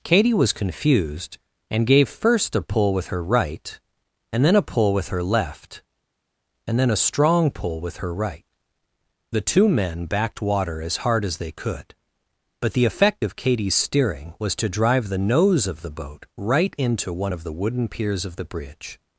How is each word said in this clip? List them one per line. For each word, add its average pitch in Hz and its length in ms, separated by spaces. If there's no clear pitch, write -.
Katie 220 300
was 156 200
confused, 90 840
and 110 180
gave 135 220
first - 460
a 101 60
pull 104 320
with 95 140
her 90 160
right, 87 560
and 117 120
then 175 120
a 208 60
pull 104 320
with 98 160
her 90 140
left, 92 600
and 113 140
then 131 100
a 113 60
strong 156 560
pull 82 300
with 85 160
her 87 160
right. 90 320
The 110 100
two 202 260
men 90 380
backed 104 360
water 95 400
as 80 160
hard 113 280
as 87 120
they 80 140
could, - 420
but 113 120
the 123 120
effect 196 400
of 101 140
Katie's 110 380
steering 82 640
was 104 180
to 113 120
drive 110 400
the 95 100
nose 127 480
of 85 140
the 82 100
boat 76 360
right 135 400
into 120 360
one 95 200
of 85 120
the 80 100
wooden 113 360
piers 101 360
of 87 120
the 90 80
bridge. - 540